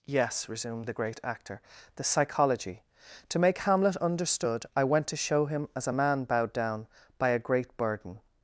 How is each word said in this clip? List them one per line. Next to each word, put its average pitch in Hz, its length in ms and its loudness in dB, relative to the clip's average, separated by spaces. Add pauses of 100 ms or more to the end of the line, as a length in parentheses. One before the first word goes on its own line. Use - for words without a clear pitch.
"Yes," 131 440 -2
resumed 113 360 -6
the 117 80 -6
Great 113 300 -4
Actor, 110 380 -8 (340)
"the 135 80 -8
psychology. 131 800 0 (460)
To 170 100 -2
make 180 200 4
Hamlet 190 380 4
understood, 165 680 -2 (100)
I 139 80 4
went 147 240 2
to - 80 -6
show 151 300 2
him 147 300 -4
as 127 120 -4
a 127 60 -2
man 139 320 2
bowed 117 300 0
down 110 340 -2 (300)
by 127 120 2
a 120 100 2
great 127 380 0
burden. 104 420 -2 (240)